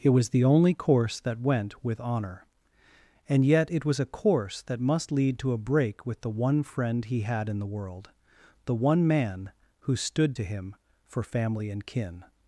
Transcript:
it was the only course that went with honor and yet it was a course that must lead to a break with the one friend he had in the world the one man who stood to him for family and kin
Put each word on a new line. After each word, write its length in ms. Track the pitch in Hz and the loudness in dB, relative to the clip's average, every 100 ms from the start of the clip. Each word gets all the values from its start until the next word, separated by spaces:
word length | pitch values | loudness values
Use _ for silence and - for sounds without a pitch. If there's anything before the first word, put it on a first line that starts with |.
it 80 | 143 | 6
was 200 | 127 117 | 4 4
the 140 | 127 | 2
only 300 | 127 151 180 | 6 6 6
course 460 | 175 - 131 113 - | 2 2 4 2 -4
that 200 | 127 113 | -6 -4
went 440 | 127 127 101 - | 0 0 -2 -6
with 160 | 123 110 | -6 -4
honor 460 | 120 120 98 90 _ _ _ _ _ _ _ _ - | -4 -4 -4 -12 _ _ _ _ _ _ _ _ 0
and 160 | 139 | 2
yet 260 | 135 160 160 | 4 4 2
it 140 | 165 | -2
was 140 | 147 135 | -2 -2
a 60 | |
course 580 | 127 - 220 156 98 - | -4 0 2 2 -2 -12
that 160 | - 120 | -8 -2
must 320 | 127 160 - | 0 0 0
lead 260 | 143 135 127 | 0 0 0
to 140 | 131 | -4
a 40 | 120 | -4
break 480 | 107 151 117 - | 0 0 0 -4
with 160 | 123 110 | -10 -8
the 80 | 117 | -6
one 340 | 107 123 147 | -2 0 0
friend 420 | 139 - 117 120 | -2 -4 -2 -2
he 160 | 110 120 | -2 -4
had 260 | 104 113 107 | -2 -4 -4
in 120 | 104 | -6
the 60 | 101 | -6
world 420 | 104 95 90 - _ _ _ - _ | -8 -10 -14 -18 _ _ _ -20 _
the 100 | - | -4
one 320 | 117 135 165 165 | 0 2 4 4
man 440 | 156 113 92 98 _ _ _ | 2 0 -6 -14 _ _ _
who 140 | - | -4
stood 400 | 127 - - 156 | -4 -2 0 0
to 100 | 123 | 0
him 300 | 98 104 92 101 _ _ _ | -8 -8 -10 -14 _ _ _
for 160 | - | -8
family 480 | 107 120 113 110 107 | -4 -2 -2 -2 -6
and 140 | 101 | -8
kin 400 | - 127 95 87 - _ | -6 -6 -6 -10 -18 _